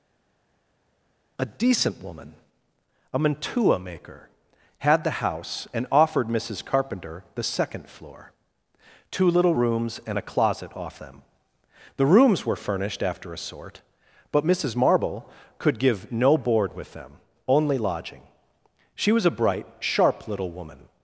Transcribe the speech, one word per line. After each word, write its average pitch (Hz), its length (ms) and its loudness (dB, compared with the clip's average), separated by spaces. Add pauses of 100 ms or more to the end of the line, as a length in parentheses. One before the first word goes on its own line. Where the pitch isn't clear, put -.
(1400)
A 175 60 0
decent - 580 0
woman, 85 300 -14 (800)
a 131 60 -2
mantua 151 600 2
maker, 85 520 -14 (480)
had 156 260 2
the 147 140 -2
house - 560 -6
and 120 180 -4
offered 139 380 2
Missus 110 320 -4
Carpenter 95 600 -4 (100)
the 120 100 -6
second - 460 -6
floor; 73 420 -18 (800)
two 185 180 4
little 175 280 4
rooms 117 520 0
and 104 120 -4
a - 100 -6
closet 104 480 0
off 87 240 -10
them. 69 240 -18 (760)
The 135 80 4
rooms 208 420 6
were 104 80 0
furnished 101 480 -4
after 90 280 -4
a 82 60 -10
sort; 80 440 -14 (500)
but 147 120 2
Missus 156 320 0
Marble 123 540 0 (300)
could 139 180 0
give 113 340 0
no 127 240 4
board 113 400 0
with - 180 -12
them; 69 240 -16 (300)
only 143 300 2
lodging. 82 460 -6 (720)
She - 160 0
was 220 140 2
a 123 120 2
bright, 104 300 0 (120)
sharp - 480 0
little 98 220 -4
woman. 82 400 -14 (140)